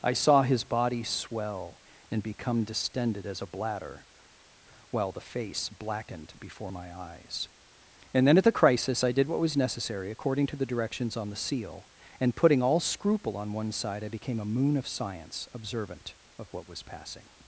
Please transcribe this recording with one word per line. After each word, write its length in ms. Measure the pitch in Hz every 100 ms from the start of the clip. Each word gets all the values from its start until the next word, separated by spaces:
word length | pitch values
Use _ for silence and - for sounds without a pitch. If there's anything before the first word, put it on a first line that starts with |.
I 100 | -
saw 280 | 123 - 143
his 220 | 127 123
body 400 | - 120 123 120
swell 760 | 113 - - 113 104 98 87 - - - -
and 140 | 113
become 400 | 107 101 - 120
distended 640 | 107 110 - 131 120 101 98
as 120 | 95
a 60 |
bladder, 600 | 95 95 110 101 73 69 - - - - - - - - -
while 220 | 117 98
the 100 | -
face 480 | - 131 107 - -
blackened 640 | 101 107 107 - 87 76 -
before 320 | 101 - 101
my 200 | 92 90 90
eyes; 520 | 87 82 - - - - - - - - -
and 120 | 131
then 120 | 135 170
at 80 |
the 80 | 220
crisis 500 | - 151 127 - 123
I 80 | 123
did 160 | 123 139
what 140 | 160
was 160 | 160 143
necessary 560 | 127 - - 101 95
according 340 | 110 139 135 143
to 100 | 139
the 80 |
directions 520 | 127 120 113 - 120 113
on 120 | 104
the 80 | 98
Seal, 520 | - 131 95 82 - - - -
and 160 | 127 -
putting 260 | 165 135
all 160 | 123 165
scruple 560 | - - 202 208 -
on 180 | 101 104
one 200 | 107 107
side, 320 | 107 110 104
I 40 | 104
became 300 | 110 - 117
a 60 |
moon 320 | 104 117 139 143
of 100 | -
science, 600 | - 107 90 78 - -
observant 600 | 113 107 120 98 87 - - - -
of 80 | 107
what 160 | 90 85
was 140 | 87
passing. 480 | - 82 78 - - -